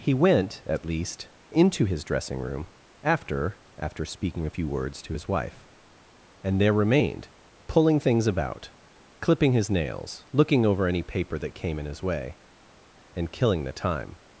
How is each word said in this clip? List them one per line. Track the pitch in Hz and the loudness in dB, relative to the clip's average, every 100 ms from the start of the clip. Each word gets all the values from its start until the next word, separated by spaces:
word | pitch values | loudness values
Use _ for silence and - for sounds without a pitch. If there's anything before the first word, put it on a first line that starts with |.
He | - | 0
went, | 131 180 135 95 - | 4 4 4 2 -6
at | - 78 | -4 -4
least, | 80 82 87 - - - - | -2 -4 -4 -10 -18 -20 -2
into | 156 185 - | 4 4 4
his | 101 82 - | 0 0 -2
dressing | 69 - 65 | -4 -4 -8
room, | 64 69 82 - - - | -6 -8 -10 -16 -20 -8
after | 147 160 - 71 78 - - - | -4 -4 -2 -4 -4 -6 -20 -10
after | 76 - 78 | -10 -6 -8
speaking | - 92 87 78 | -4 -6 -4 -6
a | |
few | - 76 | -4 -4
words | 69 65 - | -4 -6 -8
to | - | -8
his | 76 - | -8 -4
wife, | 92 55 - - - - - - - - - | -4 -4 -12 -20 -20 -20 -20 -20 -20 -20 -8
and | 95 95 | -2 4
there | 104 | 4
remained, | 104 104 139 95 - - - - - - | 4 4 4 2 -2 -14 -20 -20 -20 0
pulling | 165 160 151 | 4 4 4
things | 131 117 110 | 4 2 2
about, | 90 67 - - - - - - - | 0 -4 -6 -16 -20 -20 -20 -20 -4
clipping | - 165 143 | 0 4 4
his | 123 101 | 4 2
nails, | 95 71 50 50 - - | 0 0 -6 -10 -14 -2
looking | 131 151 135 110 | 2 4 4 4
over | 95 90 | 4 2
any | 90 | 0
paper | 85 98 87 78 | -2 -4 -4 -6
that | 73 - | -8 -6
came | 90 76 | -4 -4
in | 73 | -6
his | 71 | -6
way, | 92 78 65 - - _ - - - - - 85 | -4 -4 -6 -12 -20 _ -20 -20 -20 -20 -12 -6
and | 85 | -6
killing | - 120 87 67 | 0 0 2 -2
the | |
time. | - 90 76 50 - - - | -4 -4 -4 -6 -16 -20 -20